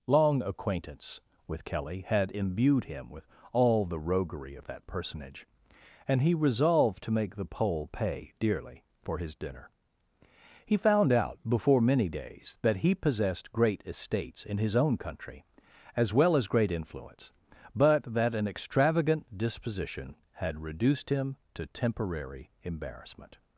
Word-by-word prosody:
Long 150 0 +5
acquaintance 90 - -6 0.3
with - - -7
Kelly 90 +4 -6
had 95 0 0
imbued 115 +7 +2
him - - -11
with - - -16 0.3
all 115 -3 +4
the 85 -2 -5
roguery 75 -5 -3
of - - -17
that - - -12
personage, 70 -4 -9 0.6
and 135 -1 +3
he 170 +3 +5
resolved 150 - +3
to - - -5
make 110 -3 -1
the 100 -1 -6
Pole 80 -2 -2
pay - - -5
dearly 110 -2 -2 0.2
for - - -5
his 80 -3 -7
dinner. - - -11 1.0
He 210 - +2
found 210 -7 +5
out 120 -1 +2
before 125 +3 +4
many 120 -4 +4
days - - -10
that 110 -4 +3
he 180 - +3
possessed 110 - -1
great 115 -4 +1
estates - - -6
in 100 -1 -4
his 110 +1 -1
own 125 -1 +4
country, - - -12 0.5
as 115 -3 +1
well 155 +7 +6
as 130 -8 +2
great 110 -3 +2
influence, 80 -2 -9 0.4
but 150 +1 +6
that 115 0 0
an 105 -2 -1
extravagant 150 - +1
disposition 95 - -5 0.2
had 80 -1 -6
reduced 120 - 0
him 135 -1 -1 0.2
to - - -8
temporary 85 - -5
embarrassment. 85 -3 -11
110 Hz, 145 wpm, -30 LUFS, 90-135 Hz, 1.0 s, well